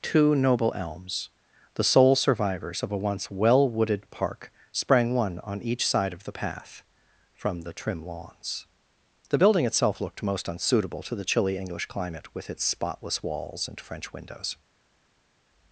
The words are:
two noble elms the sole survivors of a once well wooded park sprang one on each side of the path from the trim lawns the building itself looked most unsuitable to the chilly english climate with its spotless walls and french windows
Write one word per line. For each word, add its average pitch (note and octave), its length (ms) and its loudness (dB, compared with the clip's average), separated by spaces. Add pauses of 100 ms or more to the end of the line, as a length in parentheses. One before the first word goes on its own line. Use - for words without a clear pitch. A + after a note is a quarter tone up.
two D3+ 340 4
noble B2+ 380 4
elms F2+ 560 -6 (460)
the - 100 0
sole C3 320 8
survivors F#2+ 680 0
of G2+ 80 -6
a G2+ 60 -2
once G2+ 340 -2
well A#2 380 4
wooded A2 400 0
park - 420 -6 (200)
sprang B2 420 2
one G2+ 260 0
on G2+ 220 -6
each A#2+ 260 -2
side G2 240 2
of F2+ 140 -14
the - 80 -8
path - 500 -8 (500)
from F2 280 -2
the E2 100 -8
trim E2 340 -6
lawns - 600 -10 (600)
the C#3 80 2
building F#3 280 4
itself A2 360 2
looked F2+ 200 -6
most G2+ 280 -2
unsuitable F2+ 540 0
to - 120 -4
the G2+ 80 -6
chilly F#2+ 340 2
english F2+ 280 -6
climate F2 500 -6
with F2+ 140 -8
its - 160 -6
spotless - 580 -4
walls D#2+ 460 -6
and E2+ 120 -12
french - 320 -12
windows - 440 -10 (1160)